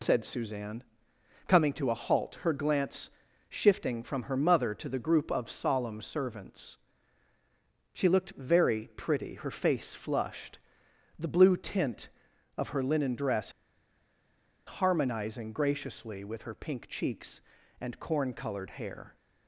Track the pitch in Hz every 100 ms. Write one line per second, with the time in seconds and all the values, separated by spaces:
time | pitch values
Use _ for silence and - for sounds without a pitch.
0 | - 123 - 131 110 104 104 113 - _
1 | _ _ _ - - 185 151 - 135 113
2 | - 139 - - 170 143 147 143 139 -
3 | - _ _ _ _ - 208 190 131 117
4 | 117 135 113 131 160 170 120 107 143 127
5 | 113 165 151 135 117 - 165 131 120 107
6 | - 151 131 104 95 - - - _ _
7 | _ _ _ _ _ _ _ _ _ -
8 | 185 185 - - 131 170 147 110 117 -
9 | - 147 110 110 143 - 170 127 - -
10 | - 139 101 - - - _ _ _ _
11 | _ - 151 170 190 185 - 202 135 110
12 | - _ _ _ _ - 139 139 131 151
13 | 139 120 139 113 - - _ _ _ _
14 | _ _ _ _ _ _ - - 185 175
15 | 131 113 107 117 110 107 143 143 135 -
16 | 113 98 101 117 - 107 - 127 - -
17 | 151 107 - - _ _ _ _ 123 -
18 | - 156 131 123 127 101 95 - 107 98
19 | - _ _ _